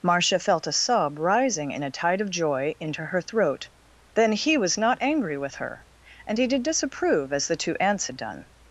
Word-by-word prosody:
Marcia 175 +1 +4
felt 175 -3 +1
a 155 - -5
sob 150 -4 +2
rising 190 - +1
in 140 - -6
a 140 - -5
tide 175 +8 0
of 210 - -3
joy 155 -4 -1
into 155 -1 -6
her 180 +3 -2
throat. 215 +4 -1 0.5
Then 220 +1 +5
he 295 +9 +3
was 180 - +2
not 225 +4 +2
angry 260 - 0
with 140 0 -7
her, - - -9 0.4
and 215 +2 -3
he 255 - +3
did 270 +1 0
disapprove 305 - 0
as 140 -1 0
the 165 - 0
two 160 +2 -3
aunts 200 0 +1
had 130 - -8
done. - - -10
180 Hz, 205 wpm, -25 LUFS, 150-225 Hz, 0.5 s, Then